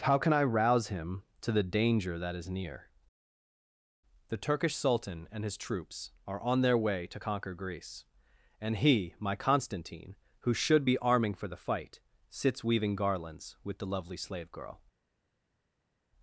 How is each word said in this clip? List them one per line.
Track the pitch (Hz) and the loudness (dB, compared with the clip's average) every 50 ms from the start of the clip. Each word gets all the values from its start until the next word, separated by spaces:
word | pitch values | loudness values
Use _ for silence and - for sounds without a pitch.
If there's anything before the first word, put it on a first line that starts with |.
How | - - 139 | 4 2 2
can | 139 - 165 151 | 4 4 4 4
I | 147 143 | 4 4
rouse | 131 113 110 110 120 123 123 107 | 4 4 4 4 6 4 4 2
him | - 101 87 82 87 92 92 - _ _ _ | 0 -4 -4 -4 -4 -6 -6 -8 _ _ _
to | - - | -4 2
the | 110 107 | 2 2
danger | 98 92 87 104 113 117 117 110 92 92 85 | 2 4 2 2 4 4 4 4 2 0 -4
that | 85 87 87 87 | -4 -4 -4 -4
is | 87 82 90 | -6 -6 -4
near! | 92 95 95 80 67 - - _ _ _ _ _ _ _ _ _ _ _ _ _ _ _ _ _ _ _ _ _ _ _ _ _ - - _ _ | -4 -4 -4 -6 -8 -10 -14 _ _ _ _ _ _ _ _ _ _ _ _ _ _ _ _ _ _ _ _ _ _ _ _ _ -20 -20 _ _
The | 113 | -8
Turkish | 110 - - 147 147 - 160 - | -6 -2 -2 0 0 0 -2 -2
sultan | - - 139 123 117 - 101 87 82 85 - | 0 2 2 2 2 0 -4 -8 -8 -10 -8
and | - 110 107 | -6 -4 -4
his | 107 - | -4 -6
troops | - - - 117 90 78 _ - - - - - _ _ | -8 -6 -4 -4 -4 -4 _ -12 -14 -14 -14 -18 _ _
are | 98 98 101 | -8 -6 -2
on | 113 120 127 131 | 0 2 4 4
their | 127 127 123 | 6 4 4
way | 117 110 107 98 90 87 | 4 4 2 0 0 -4
to | 90 - | -6 -10
conquer | 104 - 110 104 98 - 98 | -6 -4 -4 -4 -4 -4 -8
Greece, | 90 85 95 92 87 71 - - - - - _ _ _ _ _ _ _ _ _ _ _ | -8 -6 -6 -8 -8 -8 -12 -14 -16 -18 -20 _ _ _ _ _ _ _ _ _ _ _
and | 107 110 113 | -4 -4 -2
he, | 95 113 151 135 107 92 82 - - | 4 4 6 6 6 2 -2 -8 -6
my | 104 98 98 | -4 -4 -4
Constantine, | - - 135 139 143 - - - 90 82 - 90 82 - - 95 _ _ _ _ _ | 0 2 2 2 2 0 -4 -8 -8 -8 -10 -14 -14 -14 -16 -18 _ _ _ _ _
who | - 123 113 | -2 -2 0
should | - - - 156 151 139 | 0 2 4 4 4 6
be | 127 123 - | 4 0 2
arming | - 123 123 120 113 104 95 | 4 2 4 4 4 0 0
for | - - 95 | -4 -8 -10
the | 87 | -10
fight, | - - - 110 90 80 - - - _ _ _ _ _ _ | -10 -4 -4 -4 -4 -4 -10 -18 -20 _ _ _ _ _ _
sits | - - - 135 120 - | -12 -2 0 0 0 0
weaving | - 113 117 113 107 104 101 | 0 2 2 2 2 0 0
garlands | 92 101 98 98 90 82 80 78 78 - - - _ _ | 0 0 0 0 0 -4 -8 -12 -14 -16 -18 -20 _ _
with | 98 95 _ | -10 -6 _
the | 104 | -4
lovely | 95 98 95 87 85 92 82 | -4 -4 -4 -4 -6 -10 -10
slave | - - 98 90 82 - | -8 -8 -8 -8 -8 -10
girl! | - 80 65 52 - - _ _ _ _ _ _ _ _ _ _ _ _ _ _ _ _ _ _ _ _ _ _ _ _ _ _ _ _ | -12 -12 -12 -12 -14 -16 _ _ _ _ _ _ _ _ _ _ _ _ _ _ _ _ _ _ _ _ _ _ _ _ _ _ _ _